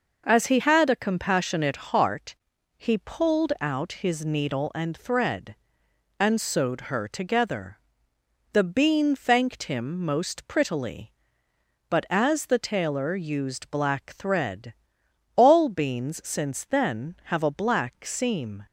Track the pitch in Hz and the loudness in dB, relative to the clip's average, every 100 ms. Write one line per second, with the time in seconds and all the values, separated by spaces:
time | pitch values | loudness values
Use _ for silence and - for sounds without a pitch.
0 | _ _ - 226 - 254 294 320 294 240 | _ _ 2 4 4 2 4 4 4 0
1 | - 180 - 185 - 170 147 - - 220 | -2 -4 0 0 0 -2 -2 -2 -2 2
2 | 110 104 - - _ _ _ _ - 220 | 2 0 -10 -20 _ _ _ _ -2 -2
3 | - - 330 311 320 - 147 135 170 - | -2 -2 2 2 0 -2 -2 -4 -6 -4
4 | 185 156 156 151 143 139 147 - 165 160 | -4 -2 -2 -2 -2 -2 -4 -4 -6 -6
5 | - 247 202 98 - - _ _ _ _ | -2 0 0 -4 -10 -20 _ _ _ _
6 | _ _ 208 220 - 170 127 123 - 131 | _ _ 2 2 0 0 0 -2 -4 -6
7 | 107 - 180 233 233 120 92 - _ _ | -4 -8 -2 0 0 -4 -8 -18 _ _
8 | _ _ _ _ _ 214 180 214 302 311 | _ _ _ _ _ 0 2 2 4 4
9 | 294 277 - 240 254 - - 131 120 180 | 2 0 2 2 2 -4 -4 -4 -4 -4
10 | 170 143 185 - - 320 285 156 117 - | -2 -2 -2 -10 -4 -2 0 -2 -6 -10
11 | 113 _ _ _ _ _ _ _ _ 165 | -18 _ _ _ _ _ _ _ _ 0
12 | - 185 254 311 - 247 - 202 165 139 | 2 2 2 0 0 0 0 -2 0 0
13 | 139 190 156 147 135 131 - 147 143 139 | -2 -4 -2 -2 -2 -6 -6 -2 0 -2
14 | - - 196 190 123 92 113 - _ _ | -6 -10 -2 0 -2 -6 -14 -20 _ _
15 | _ _ _ - 254 339 302 175 143 123 | _ _ _ 6 8 8 4 -2 -2 -2
16 | 131 165 - - 143 131 - 277 220 110 | -4 -8 -8 -4 -4 -6 -2 0 0 -2
17 | 143 175 - 170 151 139 214 214 123 _ | -8 -12 -6 0 0 0 -2 0 -2 _
18 | - - 247 196 113 98 104 | -12 -4 -2 -2 -4 -10 -14